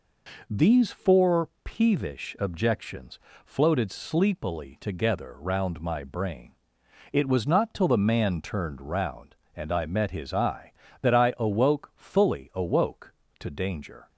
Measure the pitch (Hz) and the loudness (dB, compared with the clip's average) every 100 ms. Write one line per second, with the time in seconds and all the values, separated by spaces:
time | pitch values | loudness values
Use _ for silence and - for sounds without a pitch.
0 | _ _ - - - 104 175 247 233 - | _ _ -20 -20 -8 4 6 6 4 0
1 | - 185 185 170 160 _ - - 226 180 | 4 6 6 2 0 _ -14 0 2 2
2 | 85 69 - - 98 85 113 110 - - | -2 -6 -12 -4 -4 0 0 0 -6 -14
3 | 76 - _ - _ - 156 147 107 - | -14 -20 _ -20 _ 0 2 4 0 -6
4 | - 160 196 95 95 82 69 71 107 87 | -4 0 0 0 -6 -6 -10 -10 -8 -2
5 | 113 87 65 64 80 95 95 78 85 78 | -2 -2 -6 -8 -4 -2 -2 -4 -6 -6
6 | 69 87 95 69 60 _ _ _ _ - | -6 -6 -6 -6 -16 _ _ _ _ -20
7 | - 143 135 127 113 180 226 - 175 117 | -4 -2 2 0 2 0 0 -2 2 4
8 | 104 117 104 87 - 104 82 65 69 90 | 4 2 0 -2 -4 -6 -6 -8 -6 -4
9 | 87 60 - _ _ - 76 85 80 98 | -4 -8 -20 _ _ -12 -4 -4 -2 -2
10 | 101 82 69 95 113 58 - _ - - | -2 -4 -6 -2 -2 -4 -16 _ -20 -2
11 | 127 120 123 - 113 101 131 147 - _ | 2 4 2 0 -2 2 2 0 -6 _
12 | - 196 196 78 67 95 90 143 98 - | -2 2 2 0 -8 -6 -2 0 -2 -6
13 | - _ _ _ - 73 95 82 - 60 | -20 _ _ _ -10 -6 -6 -6 -10 -18
14 | - | -20